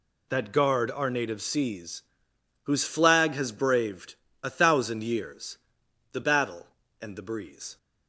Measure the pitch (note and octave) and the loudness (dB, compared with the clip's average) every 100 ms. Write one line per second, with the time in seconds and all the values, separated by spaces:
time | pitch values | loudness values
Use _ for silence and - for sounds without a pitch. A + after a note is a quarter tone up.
0 | _ _ _ C3 G#2+ C#3+ C#3+ B2+ A#2 C#3 | _ _ _ -4 0 2 4 4 0 -2
1 | C3+ B2 A2+ G#2+ - D3+ C3 F#2+ E2+ - | -4 -2 -4 -4 -4 -2 -2 -4 -10 -16
2 | _ _ _ _ _ _ - C#3+ - D#3 | _ _ _ _ _ _ -2 -2 -2 4
3 | E3 E3 D#3+ C3+ C3 G#2 C3+ B2 A2+ F2+ | 6 6 4 0 -6 -2 2 2 2 -6
4 | - - _ _ C3 - E3+ D3 A2 A2 | -16 -20 _ _ -10 2 4 4 2 -4
5 | A2+ A2+ D#2 C#2 - - _ _ _ _ | -2 -4 -4 -12 -16 -16 _ _ _ _
6 | _ B2+ B2 D3 A2+ F2 - _ _ _ | _ -4 2 2 0 -8 -18 _ _ _
7 | A2 G2 F#2+ A2+ F2 - - - _ _ | -12 -10 -8 -8 -10 -16 -18 -18 _ _